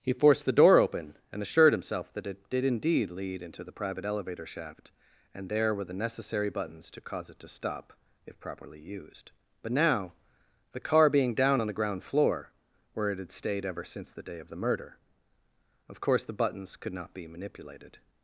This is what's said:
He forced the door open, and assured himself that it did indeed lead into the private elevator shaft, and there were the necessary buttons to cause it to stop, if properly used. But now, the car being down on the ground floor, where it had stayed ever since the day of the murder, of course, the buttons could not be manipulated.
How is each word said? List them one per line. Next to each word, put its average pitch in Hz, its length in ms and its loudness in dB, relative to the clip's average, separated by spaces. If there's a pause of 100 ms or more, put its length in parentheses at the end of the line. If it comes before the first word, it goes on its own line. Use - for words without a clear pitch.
He 127 120 -2
forced 147 320 6
the 131 60 2
door 151 280 10
open, 85 380 0 (140)
and 104 120 -4
assured 156 300 6
himself 95 400 -4
that 95 120 -6
it 98 240 -8
did 127 160 0
indeed 123 460 0
lead 92 320 -6
into 85 200 -12
the 85 80 -10
private 92 320 -6
elevator 92 440 -4
shaft, - 440 -12 (420)
and 98 140 -8
there 107 280 0
were 101 80 -4
the 90 100 -8
necessary 104 560 -2
buttons 82 420 -8
to - 100 -14
cause 90 280 -8
it - 100 -20
to - 80 -14
stop, 76 460 -8 (320)
if - 140 -18
properly 73 400 -12
used. 82 520 -12 (300)
But 113 100 -4
now, 123 420 2 (580)
the - 80 -8
car 156 300 6
being 131 260 4
down 131 260 4
on 110 80 0
the 104 60 -6
ground 104 280 -2
floor, 113 500 0 (420)
where 104 180 -2
it 92 60 -4
had 92 140 -10
stayed 101 340 -4
ever 87 180 -6
since - 280 -10
the - 100 -12
day 87 180 -10
of 78 80 -14
the 82 80 -12
murder, 98 420 -4 (920)
of - 100 -14
course, 127 240 2
the 113 100 -10
buttons 98 420 -4
could 92 180 -8
not 90 200 -8
be 85 140 -10
manipulated. 76 720 -14 (260)